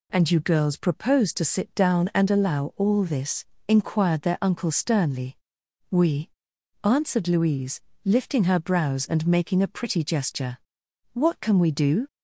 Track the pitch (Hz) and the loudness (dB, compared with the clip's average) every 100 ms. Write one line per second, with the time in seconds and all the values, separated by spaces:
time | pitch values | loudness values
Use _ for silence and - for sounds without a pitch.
0 | _ 185 165 170 - 160 151 - - - | _ 0 2 2 2 0 0 -2 -4 -2
1 | 240 277 202 - 165 - - - 185 175 | 0 2 2 -2 -2 -2 -4 0 2 2
2 | 175 196 196 202 196 143 143 - 202 208 | 0 0 2 2 0 -2 -4 -2 0 0
3 | 185 139 139 - - - - 220 - - | -2 -4 -4 -8 -12 -16 2 2 2 0
4 | 185 156 175 175 190 175 170 - - 220 | 0 0 -2 -2 -2 -2 -2 -2 0 0
5 | 160 127 127 - _ _ _ _ _ 180 | 0 -4 -8 -12 _ _ _ _ _ 0
6 | 175 143 156 _ _ _ _ _ 208 269 | 2 0 -6 _ _ _ _ _ 0 0
7 | 302 233 175 175 165 139 131 - - - | 0 -2 0 0 0 -2 -4 -10 -14 -8
8 | 196 233 - 269 180 180 170 180 147 135 | 0 0 0 0 2 0 0 0 0 -2
9 | - 160 165 175 170 185 190 - - 170 | -2 -2 2 0 0 -2 -2 -4 -4 -4
10 | 151 151 135 - 127 120 _ _ _ _ | -2 -4 -4 -6 -8 -8 _ _ _ _
11 | _ 240 311 - - 190 170 147 143 170 | _ -2 -2 0 0 2 2 2 0 0
12 | 277 _ | -2 _